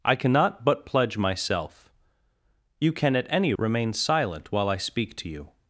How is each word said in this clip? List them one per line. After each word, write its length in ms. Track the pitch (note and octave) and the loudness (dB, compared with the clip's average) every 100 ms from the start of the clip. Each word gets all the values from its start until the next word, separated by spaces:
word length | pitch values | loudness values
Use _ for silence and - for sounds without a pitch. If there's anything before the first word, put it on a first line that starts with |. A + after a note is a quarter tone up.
"I 120 | - | 2
cannot 500 | C3 C3 C3+ F#3+ - | 2 4 4 2 2
but 200 | B2 D3 | 0 0
pledge 320 | - C3+ A#2+ G#2+ | 0 0 0 0
myself." 720 | F#2+ F#2 - F#2 D2+ - _ _ _ _ _ _ _ _ _ _ | -2 -2 -2 -2 -4 -14 _ _ _ _ _ _ _ _ _ _
"You 120 | D#3 | -2
can 240 | D#3+ C#3+ | 2 2
at 120 | C3 B2 | 2 0
any 240 | E3+ F#3 G2+ | 0 0 0
remain 360 | A2 A#2 A2+ | 0 0 -2
silent 580 | G#2 - D#3 A2+ D#2 - | -2 -2 0 0 -6 -4
while 180 | G#2 G2+ | -2 0
I 80 | F#2+ | -2
speak 380 | - - A2+ - | -4 -4 -6 -8
to 100 | E2+ | -10
you." 220 | D2+ D2 _ | -12 -14 _